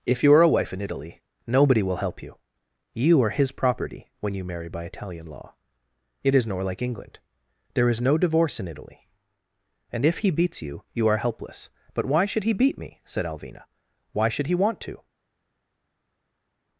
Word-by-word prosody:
If 125 0 0
you 145 0 +9
are 155 - +9
a 170 - +7
wife - - +1
in 95 - -6
Italy, 85 -5 -8 0.2
nobody 130 -2 +4
will 95 -1 -2
help - - -5
you. - - -14 0.6
You 145 +5 +5
are 110 - +2
his 135 +4 +1
property, 125 -3 -2
when 105 -1 -3
you 95 -1 -5
marry 85 -2 -7
by 85 0 -8
Italian 85 -2 -10
law. 75 -4 -14 0.7
It 135 - +3
is 130 -4 +4
nor 95 -2 -3
like 95 +2 -5
England. 125 -4 -6 0.6
There 120 0 +4
is 120 0 0
no 135 +5 +4
divorce 160 -4 +2
in 95 - -5
Italy. 75 -3 -14 0.8
And 120 - -4
if 160 +3 +3
he 200 -3 +2
beats 170 +1 0
you, 70 -2 -9
you 115 -1 +1
are 110 0 +4
helpless," 120 0 -6 0.2
"But - - -2
why 155 +7 +3
should 210 0 -2
he 225 -2 +1
beat 270 +2 +3
me?" - - -13
said - - -4
Alvina. 80 -2 -10 0.5
"Why 110 +1 +1
should 135 +5 -2
he 180 - +2
want 205 +5 0
to?" - - -10
120 Hz, 190 wpm, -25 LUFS, 95-150 Hz, 0.8 s, you